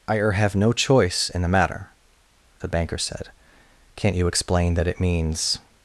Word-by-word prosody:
"I 110 Hz, -, 0 dB
er 105 Hz, +1 st, +2 dB
have 105 Hz, 0 st, 0 dB
no 105 Hz, +4 st, +3 dB
choice 120 Hz, -6 st, +3 dB
in 90 Hz, -, -5 dB
the 85 Hz, -, -2 dB
matter," 90 Hz, -2 st, 0 dB, 0.7 s
the -, -, -8 dB
banker 85 Hz, -1 st, -3 dB
said. -, -, -5 dB, 0.7 s
"Can't 100 Hz, -4 st, -1 dB
you 90 Hz, -1 st, 0 dB
explain 85 Hz, 0 st, +1 dB
that 85 Hz, 0 st, -1 dB
it 90 Hz, -, -4 dB
means?" 80 Hz, -3 st, 0 dB
90 Hz, 175 wpm, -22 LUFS, 85-105 Hz, 0.7 s, no